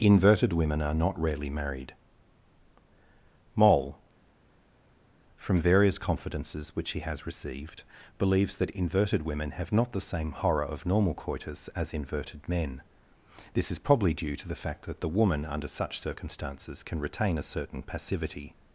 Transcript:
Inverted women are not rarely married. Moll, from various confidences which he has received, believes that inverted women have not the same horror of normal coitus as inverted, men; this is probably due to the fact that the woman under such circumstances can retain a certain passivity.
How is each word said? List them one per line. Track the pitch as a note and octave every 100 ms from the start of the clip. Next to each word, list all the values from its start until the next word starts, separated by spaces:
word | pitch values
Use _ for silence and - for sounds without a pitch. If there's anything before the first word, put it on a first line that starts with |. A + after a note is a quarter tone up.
Inverted | G#2 G2+ F#2+ G#2 -
women | E2+ D#2 D2+
are | D2+
not | D#2 E2+ D#2+
rarely | D#2+ D2 D2
married. | D2 C#2+ C2+ C2+ - _ _ _ _ _ _ _ _ _ _ _ _ _ _ _
Moll, | G#2+ G#2+ D2+ C2+ - _ _ _ _ _ _ _ _ _ _ _ _ _ _
from | - F2+
various | E2+ F#2+ G2+ -
confidences | - D#2+ - D2+ C#2+ D#2+ D2+ -
which | D#2
he | E2+
has | D#2+ D2+ -
received, | - D2 C2+ D2 - - - - -
believes | G2 F#2+ G2 -
that | F2+
inverted | F#2+ F2 F#2 G2+ F#2+
women | D#2 D2+ D2+
have | - F2
not | G#2 A#2+
the | F#2+
same | - E2 D#2+
horror | D2 F#2+ D2+ D2
of | D2+ F2
normal | G2+ F#2+
coitus | C#2+ - C#2 - D2 -
as | - -
inverted, | D#2 C#2+ D2+ - D2 -
men; | F2 D2+ C2 - _ _ _ _ - -
this | - -
is | D#2+
probably | - C#3 F#2+
due | D2+ D2 C#2+
to | E2+
the | E2+
fact | E2 C#2+ -
that | D2+
the | E2
woman | F2+ G#2+ D2 D2+
under | D2 C#2+
such | - F2+ -
circumstances | D#2 D2+ E2 - D2 C#2 - C#2+
can | - D#2
retain | D2 - G#2+ D#2+
a |
certain | - - C#2 C2+
passivity. | - - - F2+ D#2+ D2 D2 - _